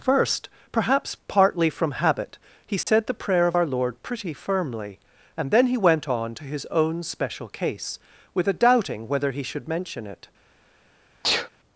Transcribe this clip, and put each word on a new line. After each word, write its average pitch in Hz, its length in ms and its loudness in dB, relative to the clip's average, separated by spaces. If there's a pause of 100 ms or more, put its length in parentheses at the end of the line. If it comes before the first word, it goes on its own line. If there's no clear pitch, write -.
First - 480 0 (220)
(perhaps 233 440 0 (120)
partly 190 400 4
from 151 320 -2
habit), 147 380 -2 (280)
he 196 120 -4
said 220 280 2
the - 60 -4
prayer 175 360 2
of 175 100 2
Our 175 100 4
Lord 127 380 -2
pretty 202 280 -8
firmly, 120 680 -4 (380)
and 143 140 -2
then 247 160 6
he 247 100 0
went 165 280 4
on 117 280 -2
to 151 100 -14
his 139 220 -8
own 160 360 0
special 127 460 -6
case, - 500 -6 (360)
with 180 120 0
a 190 80 2
doubting 175 540 2
whether 135 240 0
he 135 100 -6
should 131 280 -8
mention 160 360 -4
it. - 220 -14 (1500)